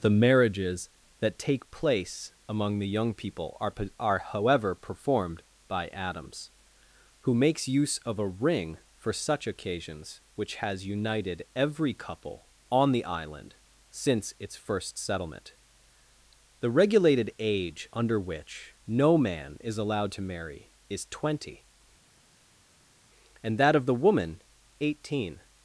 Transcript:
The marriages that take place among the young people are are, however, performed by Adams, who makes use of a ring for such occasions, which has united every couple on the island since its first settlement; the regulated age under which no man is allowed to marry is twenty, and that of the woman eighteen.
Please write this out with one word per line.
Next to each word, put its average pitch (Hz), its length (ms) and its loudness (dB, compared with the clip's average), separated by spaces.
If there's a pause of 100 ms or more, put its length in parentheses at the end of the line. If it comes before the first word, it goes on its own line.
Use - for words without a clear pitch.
The 113 80 4
marriages 104 800 4 (300)
that - 180 -2
take - 320 -4
place - 640 -2 (160)
among 104 300 -2
the 101 80 -2
young 110 260 0
people 87 480 -8
are 104 100 -2 (260)
are, 101 220 2
however, 107 540 2
performed 90 680 -2 (260)
by 87 200 -4
Adams, 90 640 -10 (720)
who 127 120 2
makes 143 340 2
use 139 380 0
of 110 120 -4
a 104 100 0
ring 95 500 -2 (180)
for - 160 -6
such - 340 -4
occasions, 82 760 -8 (140)
which 104 200 -6
has 95 300 -6
united 101 580 -4 (100)
every 147 380 0
couple - 540 -12 (260)
on 135 200 6
the 120 120 2
island 80 520 -8 (340)
since - 500 0
its - 160 -10
first - 400 -6
settlement; 90 560 -6 (1080)
the 120 100 0
regulated 156 680 6
age 95 540 -2
under 113 260 2
which 90 560 -8 (120)
no 143 320 4
man 78 420 -2
is 110 160 -6
allowed 104 360 0
to 101 100 -8
marry 82 500 -8 (160)
is 98 220 -8
twenty, - 560 -6 (1800)
and 113 160 -2
that 147 180 6
of 131 100 4
the 127 100 4
woman 120 460 2 (400)
eighteen. 147 580 -4 (240)